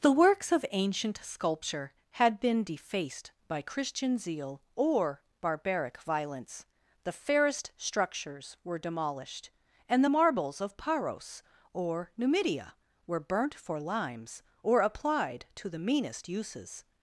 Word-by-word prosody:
The 290 - +9
works 355 +7 +7
of 335 -4 +4
ancient 195 +2 0
sculpture 155 -4 -3 0.2
had 230 -3 +5
been 230 -2 +3
defaced 165 -3 -5 0.2
by 155 -3 -2
Christian 260 - -1
zeal 150 - -7 0.2
or 240 - +2 0.2
Barbaric 165 -4 -1
violence; 145 -6 -4 0.4
the 175 - -3
fairest 290 +7 +2
structures 145 -8 -3
were 175 -1 -5
demolished; 160 - -5 0.4
and 250 +2 +7
the - - +5
marbles 290 - +4
of 200 0 -4
Paros 315 +1 -3 0.3
or 175 -1 -3
Numidia 325 - +1 0.3
were 170 -1 -2
burnt 220 - 0
for 160 -5 -6
limes, 145 - -5 0.2
or 240 +2 +6
applied 215 - 0
to 200 - -7
the 165 -4 -8
meanest 245 - -1
uses. 205 +5 -7
190 Hz, 125 wpm, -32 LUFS, 155-255 Hz, 0.4 s, The